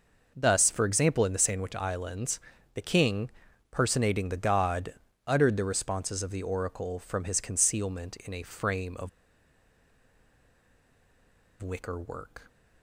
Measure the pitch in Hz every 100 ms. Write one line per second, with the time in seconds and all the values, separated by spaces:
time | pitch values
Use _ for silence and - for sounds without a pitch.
0 | _ _ _ 135 131 95 - - 104 104
1 | 156 127 98 95 - 95 92 - 95 90
2 | 90 92 123 - - - _ - - 180
3 | 135 101 120 - - _ _ - 123 135
4 | 110 101 92 90 104 101 90 87 95 -
5 | _ _ - 143 139 104 98 92 - 95
6 | 87 95 95 98 92 95 92 - 90 90
7 | - 98 92 95 - 92 - 110 98 92
8 | 87 - - 90 85 - 104 95 90 87
9 | 95 _ _ _ _ _ _ _ _ _
10 | _ _ _ _ _ _ _ _ _ _
11 | _ _ _ _ _ _ 92 90 - 87
12 | 85 85 - - - _ _ _